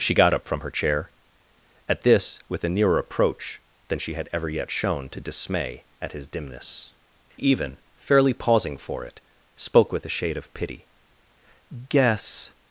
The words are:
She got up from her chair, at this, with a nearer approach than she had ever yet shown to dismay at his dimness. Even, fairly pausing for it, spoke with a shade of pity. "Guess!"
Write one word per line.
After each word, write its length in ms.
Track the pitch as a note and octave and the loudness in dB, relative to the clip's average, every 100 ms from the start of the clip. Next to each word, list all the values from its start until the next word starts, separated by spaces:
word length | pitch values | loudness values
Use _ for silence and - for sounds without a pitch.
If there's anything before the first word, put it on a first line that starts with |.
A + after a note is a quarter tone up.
She 140 | - | 2
got 180 | G2+ F2 | 4 6
up 140 | D2+ - | 4 -2
from 140 | D2+ | -6
her 100 | D2 | -4
chair, 400 | - D2+ D2 - _ _ _ _ _ _ _ - | -2 0 0 -4 _ _ _ _ _ _ _ -6
at 140 | - | 0
this, 380 | B2 A2 - - - | 4 4 4 -6 -8
with 140 | E2+ | -4
a 60 | E2+ | -2
nearer 280 | F#2 G#2 D#2+ | 2 4 2
approach 640 | - - F#2+ C#2 - - _ _ _ | 0 0 0 0 -12 -14 _ _ _
than 120 | D2+ | -4
she 160 | - | -4
had 120 | D#2 D2 | -6 -6
ever 160 | E2+ D#2+ | -4 -4
yet 220 | D2+ C2 | -4 -4
shown 380 | - G#2 D#2 C2+ | -2 -2 -2 -4
to 120 | - | -10
dismay 640 | D2+ - - F#2 C2 B1 _ _ | -4 -4 -2 -4 -4 -8 _ _
at 120 | E2+ | -10
his 140 | D2+ C#2 | -8 -8
dimness. 680 | E2 C#2+ B1 - - - _ _ _ _ - | -8 -8 -10 -8 -8 -10 _ _ _ _ -2
Even, 400 | C#3 A#2 C#2 C2+ _ _ | 0 2 -2 -8 _ _
fairly 340 | - C#3 C3+ | 2 4 4
pausing 460 | B2 - A2+ E2 C#2+ | 2 2 2 2 -8
for 260 | - C2 | -8 -8
it, 160 | B1 - _ _ _ | -8 -14 _ _ _
spoke 380 | - - A#2+ G#2 | -10 4 4 4
with 140 | E2+ F#2+ | -2 -4
a 100 | - | -4
shade 220 | E2+ D2+ | -4 -6
of 120 | - | -10
pity. 340 | - E2+ B1+ _ _ _ _ _ _ _ _ _ A#2+ B2+ | -8 -8 -8 _ _ _ _ _ _ _ _ _ -16 0
"Guess!" 640 | C#3 B2 G#2+ - - - _ _ | 2 4 2 0 -2 -2 _ _